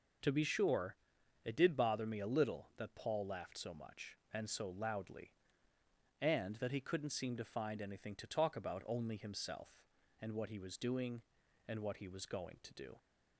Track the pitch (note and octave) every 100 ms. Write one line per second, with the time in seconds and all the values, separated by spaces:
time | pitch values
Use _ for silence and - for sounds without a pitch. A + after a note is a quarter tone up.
0 | _ _ D#3 C#3 D3+ - F#3+ A#2 F#2 -
1 | _ _ _ _ A#2 A2+ F3 B2+ A#2 A2
2 | A2 G#2+ G2+ C#3 B2 D2+ - - F#2 -
3 | A2+ G#2+ G2 F#2 E2 - - D#2 C#2 -
4 | - - _ A2 G#2+ - G2+ F#2 A2 G#2
5 | F#2 - - _ _ _ _ _ _ _
6 | _ _ D3 D3+ F#2+ A2 B2+ C3+ - D#3+
7 | C#3+ - C3 A#2 A2+ A#2 G#2+ G#2+ G2+ G2
8 | G#2+ G2+ - - D#3 - F#2+ F2+ - A#2+
9 | A2+ G#2+ G#2 G2+ - D#2+ - - _ _
10 | _ _ A2+ A2 G#2 G#2+ F#2 - B2 B2+
11 | B2 A#2+ _ _ _ _ - A2 G#2 G2
12 | F#2+ F#2+ - G2+ E2+ E2 - - C2 -
13 | _ _ _